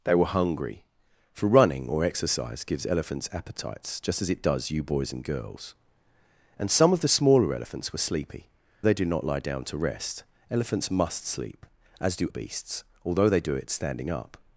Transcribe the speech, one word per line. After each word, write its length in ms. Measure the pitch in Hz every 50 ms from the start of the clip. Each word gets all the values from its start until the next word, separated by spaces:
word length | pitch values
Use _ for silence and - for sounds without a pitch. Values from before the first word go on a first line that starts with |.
| _
They 120 | - 87
were 240 | 87 87 - - 95
hungry; 440 | 90 87 80 71 71 57 50 - _ _ _ _ _ _ _ _ _ _
for 160 | _ - -
running, 400 | 104 110 135 127 87 69 65 65
or 160 | 60 73 78 85
exercise, 600 | 87 - - - 78 - - 62 60 57 - -
gives 240 | - 85 67 -
elephants 420 | - 87 85 76 - 71 69 - -
appetites 680 | - 87 - - - - - - - - - - - -
just 180 | - - 90 -
as 120 | 101 85
it 100 | 92 -
does 300 | - 80 71 65 64 -
you 120 | 78 78 73
boys 300 | 71 73 69 69 - 64
and 100 | 64 64
girls. 520 | - 73 65 55 50 - - - - - _ _ _ _ _ _ _ _ _ _ _ _ _ _ _ _
And 140 | - 104 101
some 200 | - - 156 175
of 100 | 185 170
the 60 | -
smaller 460 | 143 - - 147 135 139 131 104 73 65
elephants 400 | 60 58 - - 65 - - -
were 160 | - - -
sleepy. 400 | 90 78 71 - - - - _ _ _ _ _ _ _
They 140 | - 107 104
do 100 | 101 92
not 200 | 85 85 78 -
lie 140 | 73 71 71
down 260 | - 71 69 67 62
to 120 | - -
rest, 460 | 73 82 71 53 - - - - - - _ _ _ _ _
elephants 400 | 117 120 117 - 110 98 - -
must 380 | 92 92 87 76 - - -
sleep, 380 | - - - 62 53 - _ - _ _ _ _ _ _ _
as 140 | - 92 90
do 120 | - 90
beasts, 560 | - - 60 53 50 - - - - - - - _ _ _ _
although 240 | 87 90 92 101 107
they 120 | 98 87
do 140 | 78 80 71
it 140 | 65 64 -
standing 400 | - - - 73 65 60 64 80
up. 340 | 85 64 - - - - _ _ _